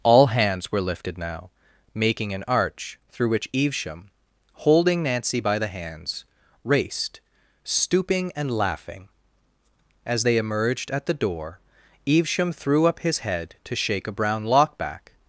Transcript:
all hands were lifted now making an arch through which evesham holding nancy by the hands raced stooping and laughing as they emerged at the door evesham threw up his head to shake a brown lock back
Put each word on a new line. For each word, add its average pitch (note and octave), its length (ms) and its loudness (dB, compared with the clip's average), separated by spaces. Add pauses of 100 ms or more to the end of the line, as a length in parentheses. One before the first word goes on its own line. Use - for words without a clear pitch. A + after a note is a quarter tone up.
all A#2+ 240 8
hands G#2 440 0
were G#2 100 0
lifted F2+ 360 -6
now E2 340 -10 (420)
making A2 400 -2
an F#2+ 140 -8
arch A2+ 500 -2 (140)
through A#2+ 180 0
which A2 240 0
evesham A#2 560 -4 (440)
holding E3+ 500 4
nancy B2 360 -2
by G#2 200 0
the G#2+ 80 -2
hands E2 580 -10 (380)
raced - 580 -2 (420)
stooping F#3 720 0
and D3 200 -4
laughing F#2+ 540 -4 (960)
as A#2 200 -2
they A#2+ 140 4
emerged A2 540 -2
at C#3 140 -4
the E3+ 80 -2
door E2+ 460 -4 (480)
evesham E3 440 2
threw D3+ 340 2
up E3 140 2
his E3 200 -2
head E2+ 360 -6 (100)
to A#2+ 100 -6
shake - 320 -4
a G#2+ 40 -6
brown G#2+ 340 -2
lock C3+ 320 2
back - 340 -8 (160)